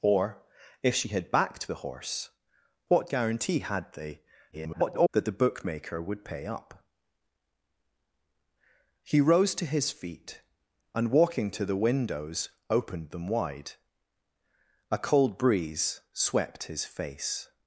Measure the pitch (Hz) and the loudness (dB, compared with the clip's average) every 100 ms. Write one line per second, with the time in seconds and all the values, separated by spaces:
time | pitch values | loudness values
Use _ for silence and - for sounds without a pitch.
0 | 104 185 104 - _ _ - _ 127 - | 4 4 2 -4 _ _ -20 _ 0 0
1 | - 98 87 143 185 - - 82 69 64 | -2 -4 0 0 0 -4 -8 -6 -6 -10
2 | - - - _ _ _ _ _ _ 175 | -10 -10 -10 _ _ _ _ _ _ 2
3 | - 131 113 113 - 165 - 98 - - | 4 0 0 0 0 -2 0 -4 -4 -10
4 | 78 76 _ _ _ 78 78 165 160 - | -8 -10 _ _ _ -10 -8 -2 -2 2
5 | 170 107 101 98 127 - 95 78 - 82 | 2 2 -2 2 2 2 -6 -6 -6 -6
6 | 85 104 - 76 82 113 - - _ _ | -6 -6 -6 -8 -6 -8 -10 -20 _ _
7 | _ _ _ _ _ _ _ _ _ _ | _ _ _ _ _ _ _ _ _ _
8 | _ _ _ _ _ _ _ _ _ _ | _ _ _ _ _ _ _ _ _ _
9 | - 147 143 170 196 - 156 151 131 - | 2 4 6 6 4 0 -2 -2 -2 -6
10 | 87 - - - _ _ _ _ _ 113 | -10 -12 -16 -20 _ _ _ _ _ -2
11 | 117 139 170 - 104 - 98 98 110 135 | 4 4 4 2 -4 -2 -2 2 2 2
12 | 113 76 76 82 - _ _ 113 - 85 | -2 -4 -6 -8 -10 _ _ 0 0 -8
13 | 80 87 87 113 82 69 71 - _ _ | -8 -8 -2 -2 -2 -6 -14 -20 _ _
14 | _ _ _ _ _ _ _ _ _ 104 | _ _ _ _ _ _ _ _ _ -4
15 | - 147 131 95 127 101 78 78 - - | 2 4 4 4 2 4 0 -4 -6 -6
16 | _ - - 117 85 - - 78 - - | _ -4 0 0 -2 -8 -10 -8 -10 -8
17 | 78 71 - - - _ | -8 -8 -8 -8 -10 _